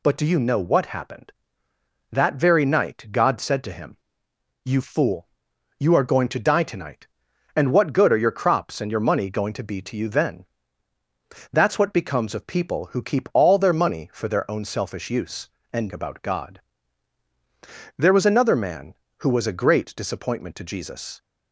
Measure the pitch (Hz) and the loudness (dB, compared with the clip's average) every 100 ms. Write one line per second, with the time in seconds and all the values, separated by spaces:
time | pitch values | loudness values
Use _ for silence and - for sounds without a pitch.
0 | 147 135 151 170 120 113 87 156 - 87 | 0 0 0 2 2 0 2 0 0 -10
1 | - - - _ _ _ _ _ _ _ | -12 -18 -20 _ _ _ _ _ _ _
2 | _ 110 160 135 175 165 139 151 90 - | _ 0 0 2 4 4 4 0 -2 -8
3 | 107 117 120 117 - 139 113 85 69 - | -6 2 2 2 -2 -4 -4 -12 -14 -18
4 | _ _ _ _ _ _ 127 135 - - | _ _ _ _ _ _ -2 -2 0 0
5 | 127 87 _ _ _ _ _ _ 147 165 | 0 0 _ _ _ _ _ _ 2 2
6 | 131 131 127 123 127 156 160 101 76 69 | 4 2 2 -2 0 0 -2 -8 -12 -16
7 | - _ _ _ _ - 139 160 185 139 | -20 _ _ _ _ 0 4 4 4 4
8 | 196 110 113 - 175 123 - - 107 110 | 4 4 2 0 0 0 -4 -8 -4 0
9 | 113 165 95 107 101 104 101 98 - 107 | 0 0 -2 -4 -4 -6 -8 -10 -8 -8
10 | 110 123 156 80 - _ _ _ _ _ | -2 -2 -2 -6 -20 _ _ _ _ _
11 | _ _ _ - - 143 202 - 202 175 | _ _ _ -20 -2 2 2 2 2 2
12 | - 135 107 104 - 175 170 82 90 127 | 0 -2 -2 -6 -4 -4 -2 -6 -4 -8
13 | - 135 - 123 156 196 190 160 175 82 | -2 -4 0 4 6 6 4 2 0 -2
14 | 76 - 110 101 - 107 104 127 95 90 | -10 -8 -2 -2 -2 -8 -6 -6 -6 -8
15 | - 120 85 - - _ _ 117 107 90 | -4 -4 -4 -12 -16 _ _ -6 -6 -6
16 | 76 69 101 92 - 95 _ _ _ _ | -10 -8 -6 -6 -6 -18 _ _ _ _
17 | _ _ _ _ _ _ - - - - | _ _ _ _ _ _ -20 -20 -20 0
18 | 160 196 202 214 240 147 98 78 76 - | 4 4 4 4 2 2 -2 -8 -14 -20
19 | _ _ 143 123 107 90 127 160 - - | _ _ 0 0 -2 0 2 2 0 -10
20 | 101 110 - 120 87 - 87 98 78 65 | -10 -6 -6 -6 -8 -12 -10 -10 -10 -14
21 | - - _ _ _ | -14 -18 _ _ _